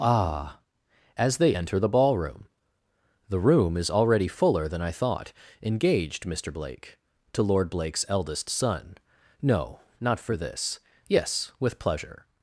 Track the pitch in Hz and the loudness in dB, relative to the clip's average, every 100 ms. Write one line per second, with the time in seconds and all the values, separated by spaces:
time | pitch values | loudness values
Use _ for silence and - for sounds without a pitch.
0 | 120 120 85 76 76 - _ _ _ _ | 4 4 2 -2 -8 -14 _ _ _ _
1 | _ - 123 127 165 92 87 95 104 120 | _ -2 0 4 4 4 0 0 2 4
2 | 135 113 78 - - _ _ _ _ _ | 4 2 -2 -8 -20 _ _ _ _ _
3 | _ _ _ 95 104 160 87 85 82 95 | _ _ _ 2 4 6 4 0 0 2
4 | 117 110 92 - 185 92 78 85 85 - | 4 4 2 2 2 2 -2 -4 -6 -2
5 | 127 101 - _ - _ 107 110 180 131 | -4 -4 -8 _ -20 _ -4 0 2 2
6 | 80 - 92 82 - 76 69 62 - - | -2 -6 -6 -6 -8 -8 -10 -12 -18 -20
7 | _ _ _ - 104 98 87 87 80 - | _ _ _ -2 2 2 2 -2 -4 -6
8 | - 98 78 76 - - 123 92 - - | -2 -2 -2 -8 -6 -2 -2 -2 -8 -20
9 | _ _ _ _ 143 101 67 - _ _ | _ _ _ _ 0 0 -2 -12 _ _
10 | 120 113 - 101 78 - - - _ _ | -2 -2 -4 -6 -6 -6 -8 -10 _ _
11 | _ 196 - - - _ 127 - - 76 | _ 0 0 -8 -8 _ -4 -2 -4 -4
12 | - - _ _ | -8 -18 _ _